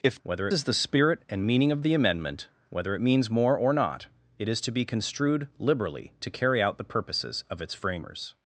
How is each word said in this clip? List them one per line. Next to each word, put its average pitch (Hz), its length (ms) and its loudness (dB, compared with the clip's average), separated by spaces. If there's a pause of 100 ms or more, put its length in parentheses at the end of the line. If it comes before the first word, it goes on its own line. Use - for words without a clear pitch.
If 131 200 2
whether 92 260 -2
is 175 140 0
the 120 100 0
spirit 151 460 2 (100)
and 98 160 -2
meaning 127 240 4
of 143 140 -2
the 156 100 2
amendment, 85 540 0 (220)
whether 92 260 -2
it 90 40 -4
means 127 300 4
more 120 260 4
or 120 160 2
not, 95 360 -2 (320)
it 107 80 -2
is 113 140 0
to 120 100 -4
be 120 120 -2
construed 143 640 -2 (120)
liberally 104 640 -2
to - 80 -6
carry 127 320 2
out 101 160 2
the 113 60 -10
purposes - 640 -4
of 87 100 -8
its 82 140 -8
framers. - 600 -8 (220)